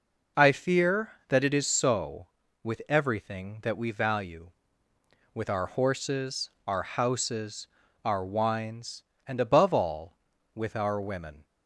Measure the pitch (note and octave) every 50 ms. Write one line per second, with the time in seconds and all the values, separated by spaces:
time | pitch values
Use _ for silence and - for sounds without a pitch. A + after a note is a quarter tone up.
0 | _ _ _ _ _ _ _ D3 C#3+ C#3 C#3 - - F3+ F3+ F3+ F3 F3 F#3+ G#3+
1 | A3 - - _ _ _ C#3 C3 C3+ C#3 C#3 C#3+ C3+ - - - - C3+ A#2 G2
2 | D#2+ C#2+ D#2 F2 F#2+ _ _ _ _ _ _ _ _ A2+ A2+ - - - C#3+ D#3
3 | C#3+ C3+ A2+ G2+ - - G2+ F#2 F#2+ G2 G#2+ A2 - A#2+ G#2+ F#2 A#2 A#2 G#2+ G#2+
4 | A2+ A2 G#2+ G#2 G2 F2 E2 E2 E2+ F2+ _ _ _ _ _ _ _ _ _ _
5 | _ _ _ _ _ _ _ A2+ G#2+ - G#2 F#2 F#2 G2+ - - B2+ C3 C3 -
6 | - - C#3 C3+ C3 C3 C3+ - - - _ _ _ - - - - - - -
7 | B2 B2 B2+ A#2+ - - A#2+ A2 A2 G#2 - - - _ _ _ _ _ _ _
8 | _ A#2 G#2 F#2+ F#2+ F#2+ G2 G#2+ A2 A2+ A2 A2+ A2 A2 A2 A#2 A#2+ - - -
9 | _ _ _ _ _ - C3 B2 B2 A2+ C#3+ D3+ F#3 F#3+ E3 B2 F#2 E2 D#2 D#2
10 | E2 - _ _ _ _ _ _ _ _ _ A2+ A2 G#2+ - A2 G#2 G#2 G#2 G#2
11 | G2+ G2+ G2 F2+ E2 D#2 D2 C#2+ - _ _ _ _